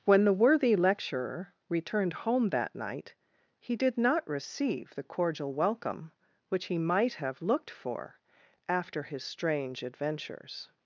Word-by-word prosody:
When 200 0 +8
the 200 - +7
worthy 245 +3 +6
lecturer 180 -3 0 0.2
returned 175 +2 0
home 235 +2 +1
that - - -1
night - - -8 0.5
he 240 - -3
did 255 +1 +1
not 250 +8 +3
receive 150 - -3
the 140 - -6
cordial 155 -5 -2
welcome 170 0 -1 0.4
which 185 -1 -1
he 175 -2 -2
might 185 +9 +3
have 135 -1 -5
looked 275 - +1
for - - -8 0.5
after 180 -3 -1
his 140 -3 -8
strange 140 -7 -2
adventures. 145 +4 -6
180 Hz, 140 wpm, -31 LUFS, 150-220 Hz, 0.5 s, When